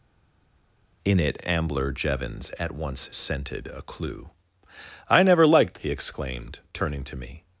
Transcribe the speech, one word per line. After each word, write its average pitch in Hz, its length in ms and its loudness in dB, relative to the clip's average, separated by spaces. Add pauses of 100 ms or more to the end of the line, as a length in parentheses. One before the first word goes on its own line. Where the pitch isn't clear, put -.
(1040)
In 98 160 4
it 76 260 0
Ambler 71 460 0
Jevons 65 680 -4
at 85 140 -6
once 73 380 -4
scented - 580 -2
a 67 140 -12
clue. 60 480 -10 (800)
"I 151 140 6
never 175 240 8
liked!" 151 340 6
he - 120 -4
exclaimed, 64 720 -4 (140)
turning 71 320 -4
to 65 100 -10
me. 64 280 -12 (160)